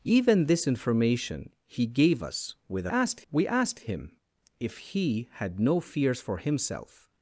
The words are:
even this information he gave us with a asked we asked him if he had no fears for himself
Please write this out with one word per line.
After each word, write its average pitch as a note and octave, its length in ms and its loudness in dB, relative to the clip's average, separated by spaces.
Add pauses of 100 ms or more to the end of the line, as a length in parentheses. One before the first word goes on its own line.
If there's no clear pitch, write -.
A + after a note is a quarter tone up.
even A3+ 420 4
this E3+ 220 2
information A#2 840 0 (140)
he - 200 -2
gave C3+ 380 2
us - 320 -10 (120)
with F#2 200 -4
a - 40 -2
asked B3 440 -2
we D3 160 0
asked B3 340 -2
him D#2+ 360 -8 (420)
if A2+ 200 -6
he B2+ 540 -4
had F#2+ 280 -6
no D#3 200 2
fears C3+ 400 -2
for F#2+ 180 -6
himself - 720 -6 (100)